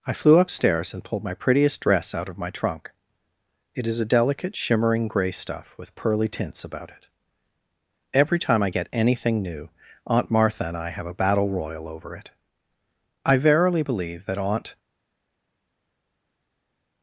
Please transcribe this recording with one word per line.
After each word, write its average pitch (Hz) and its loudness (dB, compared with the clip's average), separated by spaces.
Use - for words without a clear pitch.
I 127 -2
flew 151 6
upstairs 92 0
and 98 -10
pulled 104 -6
my 92 -4
prettiest 139 2
dress 95 0
out 90 -4
of 92 -12
my 90 -6
trunk. 87 -6
It 113 -6
is 113 0
a 113 0
delicate, 123 0
shimmering 113 0
grey 95 0
stuff - -8
with - -16
pearly 110 0
tints - -6
about 80 -12
it. - -20
Every 151 2
time 110 2
I 95 0
get 92 -2
anything 117 0
new, 80 -8
Aunt 117 0
Martha 110 2
and 85 -6
I 85 -6
have 90 -10
a 87 -8
battle 101 2
royal 80 -6
over 80 -12
it. - -18
I 135 4
verily 160 4
believe 90 -4
that 95 -2
Aunt 101 -2